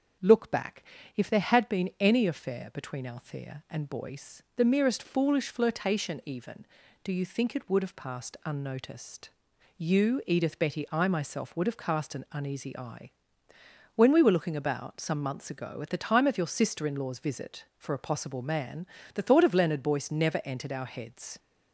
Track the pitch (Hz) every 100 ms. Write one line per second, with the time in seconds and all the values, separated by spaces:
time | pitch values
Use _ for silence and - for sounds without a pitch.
0 | _ _ 185 214 - - - - - -
1 | - - 196 214 170 240 220 190 180 _
2 | 202 247 196 143 - 117 107 - - 143
3 | 127 120 - 127 123 147 _ 165 143 123
4 | - 139 - - _ - 240 277 269 208
5 | - 262 277 285 - - 233 226 196 214
6 | - 151 - 127 117 - - - - _
7 | - 185 180 - 240 277 - 190 185 -
8 | 135 123 - - 160 143 139 131 - 131
9 | - - - _ _ _ _ _ 165 190
10 | 214 269 - 175 160 - 151 156 143 156
11 | 185 165 139 139 131 - 185 - - 156
12 | 147 135 - 147 139 139 135 131 123 117
13 | 120 _ _ _ _ - - - _ -
14 | 233 320 262 175 - 151 143 120 - -
15 | - 151 139 135 - 135 113 - 151 175
16 | - 226 277 214 165 - 220 - 151 139
17 | 131 127 156 127 - - - _ - 139
18 | - 147 139 131 127 160 123 151 180 -
19 | - - 190 285 349 180 165 151 151 147
20 | - 151 160 135 - 127 135 135 127 -
21 | 113 - - - _ _ _